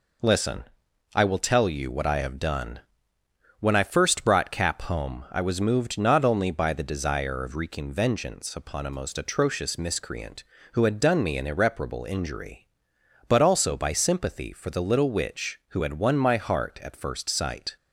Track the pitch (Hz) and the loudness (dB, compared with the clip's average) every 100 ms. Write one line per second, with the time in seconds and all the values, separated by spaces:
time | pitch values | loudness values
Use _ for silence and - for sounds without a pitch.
0 | _ _ 113 98 - 50 - _ _ _ | _ _ 2 4 2 -6 -12 _ _ _
1 | _ - 104 95 - 123 104 73 65 65 | _ 2 2 2 2 2 2 0 -4 -2
2 | 71 73 67 67 80 69 58 64 _ _ | 0 0 -2 -4 -2 -2 -6 -12 _ _
3 | _ _ _ _ _ _ 104 104 98 175 | _ _ _ _ _ _ 2 2 4 2
4 | 180 - - 95 - - 90 - - 85 | 2 2 4 4 2 0 0 0 -4 -4
5 | 69 62 - - 92 90 104 123 117 - | -4 -8 -8 -4 -2 0 2 0 -2 0
6 | 107 151 131 107 92 82 80 73 69 73 | 4 4 4 4 0 0 0 0 -4 -2
7 | 71 71 67 65 65 71 82 - 71 73 | -2 -2 -2 -4 -6 -6 -6 -6 -6 0
8 | 123 110 62 50 - - - 71 71 67 | 0 0 -6 -10 -10 -12 -8 -6 -6 -6
9 | 67 - 71 - 143 - 69 - 85 - | -6 -6 -4 0 0 0 -6 -4 -4 -6
10 | - 57 53 - - _ - - 113 107 | -8 -12 -12 -16 -20 _ -4 2 2 4
11 | 147 175 92 67 71 76 113 - 64 60 | 4 4 2 0 -2 2 0 0 -6 -6
12 | 60 95 85 53 - - _ _ _ _ | -4 -4 -4 -6 -12 -16 _ _ _ _
13 | _ _ _ 120 160 185 - 69 73 78 | _ _ _ 6 6 4 0 0 -2 0
14 | - 180 92 - 64 - - 90 90 123 | 0 0 -2 -6 -12 -8 -6 -4 2 2
15 | 143 101 64 - - - _ 80 73 76 | 2 0 -2 -6 -10 -10 _ -4 -4 0
16 | 113 143 131 117 - 85 57 - 71 - | 0 2 2 2 0 -2 -2 -8 -14 -8
17 | 71 64 - - 71 58 - - _ | -8 -6 -6 -4 -4 -6 -10 -14 _